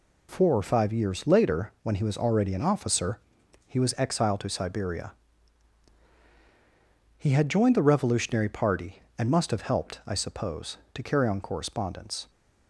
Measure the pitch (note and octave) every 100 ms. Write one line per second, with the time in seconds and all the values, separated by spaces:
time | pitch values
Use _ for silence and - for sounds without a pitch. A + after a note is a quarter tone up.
0 | _ _ _ - F#3 A#2 - A#2+ G#2+ A2+
1 | G2+ F#2+ D3 G3 A3 D#2+ F#2 _ A2 G2+
2 | G#2+ G2 A#2 A2 G2 F#2+ D#3+ G#3 - -
3 | F2 G2+ _ _ _ _ _ B2+ B2+ C3
4 | C3 - A2 G2 G2 - F2+ G#2+ F#2+ E2+
5 | - - _ _ _ _ _ _ _ _
6 | _ _ _ _ _ _ _ _ _ _
7 | _ _ D#3 C3+ D3 F#3+ B3 A3+ D3 D3
8 | B2 A#2+ - A#2 G#2+ - A2 F#2 F2 -
9 | _ - A#2 E3 - A2 - A2+ - -
10 | - G2+ - - G#2 D2+ - - _ -
11 | - D3 A#2+ G2 - F2 - - F#2+ E2+
12 | - - - _ _ _